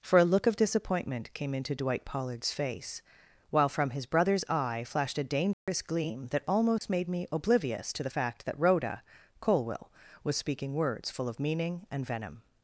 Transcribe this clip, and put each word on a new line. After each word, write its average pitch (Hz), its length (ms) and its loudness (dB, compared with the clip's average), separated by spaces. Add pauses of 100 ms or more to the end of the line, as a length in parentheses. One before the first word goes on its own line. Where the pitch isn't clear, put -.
For - 180 8
a 175 60 10
look 185 220 4
of 220 80 4
disappointment 180 760 0
came 139 200 -4
into 135 220 -2
Dwight 131 300 -2
Pollard's 127 460 -4
face, - 500 -6 (480)
while 143 200 4
from 143 220 0
his 131 140 -6
brother's 180 440 2
eye 123 360 -2
flashed 139 320 -2
a 147 60 -2
dangerous 170 580 -2
gleam 156 500 -4
that 147 160 0
almost 226 420 2
made 180 180 -2
me 175 240 -2
oblivious 160 640 0
to - 100 -4
the 131 60 -2
fact 123 380 -4
that - 120 -4
Rhoda. 156 440 2 (380)
Colwell 127 520 0 (320)
was 147 120 0
speaking 139 380 -4
words 143 360 -2
full 127 180 -4
of 113 120 -6
meaning 165 520 -2
and 135 140 -4
venom. 110 360 -6 (220)